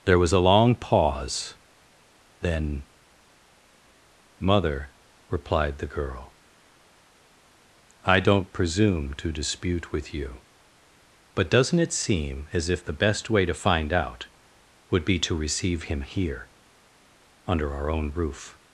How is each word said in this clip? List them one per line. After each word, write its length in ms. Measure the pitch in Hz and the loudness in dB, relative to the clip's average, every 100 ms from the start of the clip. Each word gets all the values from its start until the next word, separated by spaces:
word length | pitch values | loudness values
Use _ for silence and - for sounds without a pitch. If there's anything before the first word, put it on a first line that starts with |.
There 120 | - 90 | 4 4
was 140 | 87 | 4
a 60 | 92 | 4
long 360 | 90 101 120 | 6 6 6
pause, 800 | 117 - 107 76 67 67 - - - _ _ _ _ _ _ _ _ | 2 2 2 4 0 -8 -8 -10 -16 _ _ _ _ _ _ _ _
then:" 440 | 90 80 78 73 67 _ _ _ _ _ _ _ _ _ _ _ _ _ _ _ | -4 -2 -2 -4 -10 _ _ _ _ _ _ _ _ _ _ _ _ _ _ _
Mother," 520 | 92 101 82 69 73 _ _ _ _ | 2 2 2 -4 -10 _ _ _ _
replied 480 | 85 - 82 73 71 | -8 0 0 0 -4
the 80 | |
girl," 480 | 73 - 69 64 - _ _ _ _ _ _ _ _ _ _ _ _ _ _ _ _ _ | -8 -6 -6 -8 -16 _ _ _ _ _ _ _ _ _ _ _ _ _ _ _ _ _
I 160 | 95 92 | 2 4
don't 320 | 98 101 95 | 6 4 2
presume 640 | - 87 85 107 87 69 | -2 -2 2 2 2 -4
to 160 | 69 85 | -6 -6
dispute 640 | 76 73 - 90 87 - | -6 -6 -6 -4 -4 -4
with 200 | 78 - | -8 -6
you; 280 | 76 65 - _ _ _ _ _ _ _ _ _ | -10 -10 -12 _ _ _ _ _ _ _ _ _
but 140 | - 90 | -4 2
doesn't 300 | 120 135 175 | 4 4 2
it 140 | 165 | 0
seem 560 | - - 92 69 67 76 | -2 -2 -2 -2 -8 -6
as 160 | 90 80 | -4 -2
if 160 | 87 | -4
the 80 | - | -4
best 360 | 76 101 104 - | 0 0 0 0
way 160 | 107 | 0
to 80 | 90 | 2
find 400 | - 101 85 76 | 0 2 2 2
out 340 | 87 71 - - _ _ _ _ _ _ | -2 -2 -10 -20 _ _ _ _ _ _
would 160 | 92 | -2
be 140 | 82 90 | 0 -2
to 180 | - 82 | 0 -4
receive 480 | 78 - 95 85 | -4 -4 -2 -4
him 160 | - 73 | -4 -6
here, 480 | 69 101 87 69 - _ _ _ _ _ _ _ _ _ - | -6 -4 -4 -6 -12 _ _ _ _ _ _ _ _ _ -4
under 260 | 85 73 | -2 -2
our 180 | 69 73 | -4 -2
own 200 | 80 76 | -2 -2
roof? 460 | 76 80 69 - - _ | -2 -4 -6 -18 -20 _